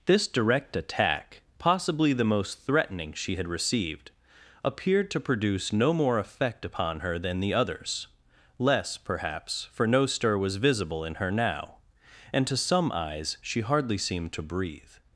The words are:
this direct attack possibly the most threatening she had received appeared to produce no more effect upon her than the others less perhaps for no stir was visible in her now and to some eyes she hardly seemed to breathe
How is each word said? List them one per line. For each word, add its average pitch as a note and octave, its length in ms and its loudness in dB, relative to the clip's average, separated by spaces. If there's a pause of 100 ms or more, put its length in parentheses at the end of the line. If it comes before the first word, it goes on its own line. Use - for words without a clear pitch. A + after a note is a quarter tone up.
this G#3 200 4
direct B2 480 2
attack - 680 0 (160)
possibly E3 520 2
the A#2+ 140 4
most G#2 320 2
threatening F2+ 560 0
she - 220 -4
had E2+ 120 -4
received E2+ 600 -2 (540)
appeared G3 480 0
to D#3+ 80 -2
produce G#2 520 0
no A#2 220 4
more C#3 240 2
effect - 480 -4
upon E2 360 -4
her E2+ 180 -2
than F2+ 200 -2
the G2 140 0
others - 540 -4 (500)
less B2 400 0
perhaps E2 760 -6
for - 140 0
no C3 220 4
stir G#2+ 320 2
was F#2+ 160 0
visible G2 500 0
in D#2+ 100 -6
her F#2+ 140 -2
now G2+ 460 -2 (580)
and C3 140 2
to C3+ 100 -2
some F3 340 2
eyes D#2 520 -4
she - 180 -2
hardly A#2+ 380 0
seemed E2+ 340 -4
to - 80 -8
breathe E2 480 -6 (260)